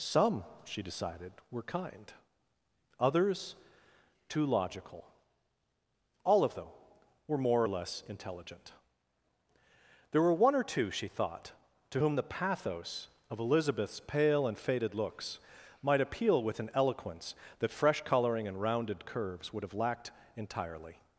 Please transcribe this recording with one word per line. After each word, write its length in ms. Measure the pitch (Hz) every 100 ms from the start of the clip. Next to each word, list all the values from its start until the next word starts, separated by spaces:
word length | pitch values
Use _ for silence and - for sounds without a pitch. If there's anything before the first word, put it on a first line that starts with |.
Some, 440 | - 151 226 139 - -
she 180 | - -
decided, 500 | 95 - 92 82 90 - _
were 100 | 120
kind; 500 | - 175 175 98 104 - _ _ _ _ _ _ _ _
others 560 | 127 165 202 180 - - - _ _ _ _ _ _
too 180 | 156 147
logical; 640 | 113 92 98 - - - _ _ _ _ _ _ _ _ _ _ _
all 200 | 175 208
of 120 | 131
them 140 | - 82 - - - _ _ -
were 100 | 143
more 260 | 127 120
or 60 | 110
less 360 | 95 85 - -
intelligent. 640 | 101 101 87 85 85 - - _ _ _ _ _ _ _ _ _ _ _ _ _
There 100 | 151
were 200 | 170 170
one 140 | 247
or 80 | 285
two, 260 | - - 104
she 200 | - 98
thought, 420 | - 92 85 - - _ _ _
to 80 | 135
whom 180 | 151
the 160 | 147 -
pathos 760 | - 190 185 104 85 85 - - _ _
of 100 | 113
Elizabeth's 640 | 117 156 147 113 101 -
pale 460 | - 147 151 147 131
and 120 | 107
faded 340 | - 127 110
looks 460 | 98 98 - - - - - - -
might 200 | 135 139
appeal 420 | 131 - 233 156
with 160 | 110 104
an 120 | 110
eloquence 600 | 135 135 120 98 82 - - - -
that 120 | 113
fresh 300 | - 151 151
coloring 480 | - 131 120 113 104
and 120 | 95
rounded 440 | 107 117 113 92
curves 480 | - 123 98 90 -
would 100 | 107
have 180 | 98 101
lacked 300 | 117 117 - - -
entirely. 640 | - 104 - 85 80 80 78 _